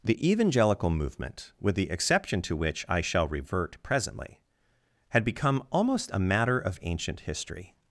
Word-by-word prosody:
The 120 +8 +2
Evangelical 125 - +4
movement, 75 -4 -5
with 100 -2 +1
the 95 -2 -1
exception - - +2
to 90 -2 -3
which 80 -1 -2
I - - +2
shall 80 - +1
revert 70 -2 -4
presently, - - -3 0.7
had - - +4
become 135 -2 0
almost 225 +8 +1
a - - -2
matter 105 +7 +3
of 95 -7 -4
ancient 85 -1 -5
history. 90 +1 -8
95 Hz, 150 wpm, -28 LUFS, 85-135 Hz, 0.7 s, Evangelical